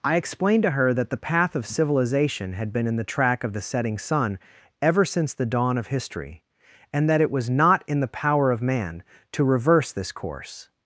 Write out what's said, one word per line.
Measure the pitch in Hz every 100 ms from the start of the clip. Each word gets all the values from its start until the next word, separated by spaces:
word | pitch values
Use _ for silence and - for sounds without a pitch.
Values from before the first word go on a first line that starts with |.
I | 139
explained | 170 - - 190 226
to | 202
her | 139 131
that | 123 123
the | -
path | - 165 175
of | 139 113
civilization | - 151 143 120 139 147 - 95
had | 92 110
been | 117 117
in |
the | 113
track | 110 - 127 123
of | 113
the | 104
setting | - 123 117 107
sun | - 151 117 95 - - _ _
ever | 151 180
since | 185 180 151
the | -
dawn | 120 123 123 127
of | 107
history, | 131 - - 71 80 _ _ _ - _
and | 147 151
that | 156
it | 156
was | 135 117
not | 131 165 185 -
in | 143
the | 135
power | - 147 147 135
of | 117
man | 123 131 90 85 - - _
to | -
reverse | 135 127 127 165 127
this | - 92
course. | - 85 69 - - - _